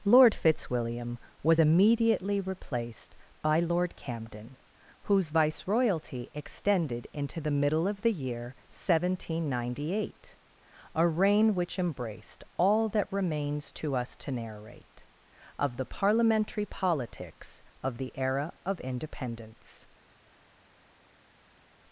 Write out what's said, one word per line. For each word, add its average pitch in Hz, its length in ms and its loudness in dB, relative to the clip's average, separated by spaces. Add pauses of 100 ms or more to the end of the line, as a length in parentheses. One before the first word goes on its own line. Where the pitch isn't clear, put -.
Lord 233 300 8
Fitzwilliam 120 840 0 (240)
was 160 180 4
immediately 202 800 4
replaced 131 760 -6 (260)
by 156 160 2
Lord 175 380 0
Camden, 113 580 -8 (480)
whose 190 280 2
Viceroyalty 165 1000 0
extended 147 800 -2
into 143 280 -4
the 147 100 -2
middle 147 380 2
of 208 140 -6
the 233 100 2
year 127 420 -6 (140)
seventeen 165 800 -2
ninety 123 440 -2
eight: - 440 -6 (580)
a 170 100 2
reign 202 480 4
which 180 280 -2
embraced 120 640 -4 (120)
all 214 300 2
that 208 240 0
remains 151 640 -2
to 139 240 -2
us 123 220 -4
to - 120 -8
narrate, 107 720 -8 (560)
of 127 160 0
the 123 100 -2
Parliamentary 220 800 2
politics - 960 -4 (220)
of 123 160 -4
the 131 180 -6
era 135 360 -2 (120)
of 190 140 -2
Independence. 120 1080 -6 (2000)